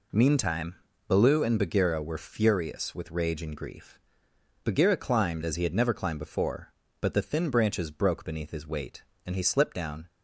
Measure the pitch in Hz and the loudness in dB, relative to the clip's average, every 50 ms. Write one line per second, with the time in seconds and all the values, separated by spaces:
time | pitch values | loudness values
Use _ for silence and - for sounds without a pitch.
0 | _ _ - 104 123 139 147 135 - 90 80 82 80 85 90 _ _ _ _ _ | _ _ 2 4 6 6 4 2 2 0 -2 -2 -4 -6 -8 _ _ _ _ _
1 | _ _ 95 98 110 135 151 156 143 117 117 98 101 85 - 101 92 87 82 78 | _ _ 4 6 6 6 4 4 2 2 2 0 0 0 2 2 2 4 2 0
2 | 76 78 80 73 - - - - 107 110 104 92 82 76 - - - - - 90 | -2 -4 -6 -8 -8 -12 -4 2 4 4 4 4 -2 -4 -6 -8 -10 -8 -8 -10
3 | 85 - 82 87 85 82 82 78 82 78 76 - 78 62 - - - - - _ | -10 -4 -2 -2 0 0 -2 -2 -6 -8 -6 -8 -8 -10 -10 -14 -18 -20 -20 _
4 | _ _ _ _ _ _ _ _ _ _ _ _ _ 107 95 113 165 208 190 - | _ _ _ _ _ _ _ _ _ _ _ _ _ -2 2 2 2 2 2 0
5 | - - 127 117 101 87 82 80 78 82 76 85 87 82 80 104 120 120 110 - | 0 0 2 2 2 0 -2 -2 -4 -4 -2 -2 -2 0 0 0 0 0 0 -2
6 | - 87 80 73 73 - - - 87 76 64 - - _ _ _ _ _ _ _ | -4 -4 -4 -4 -8 -6 -4 -2 -2 -2 -2 -6 -12 _ _ _ _ _ _ _
7 | - 98 - 104 - - - 156 175 156 123 120 110 104 - - 85 78 76 _ | -4 -2 0 -2 -2 -2 -2 -2 -2 0 2 2 2 2 0 -4 -6 -6 -2 _
8 | 101 92 85 - - 80 80 80 76 - - 78 76 76 78 76 67 - - - | 2 2 2 0 -4 -8 -6 -6 -6 -6 -8 -10 -6 -6 -6 -6 -6 -8 -12 -20
9 | _ _ _ _ _ 92 92 98 90 - - 135 151 - - 90 85 78 73 78 | _ _ _ _ _ -6 -4 -2 -2 0 2 2 0 0 0 -6 -6 -4 -6 -8
10 | 85 - _ _ | -12 -16 _ _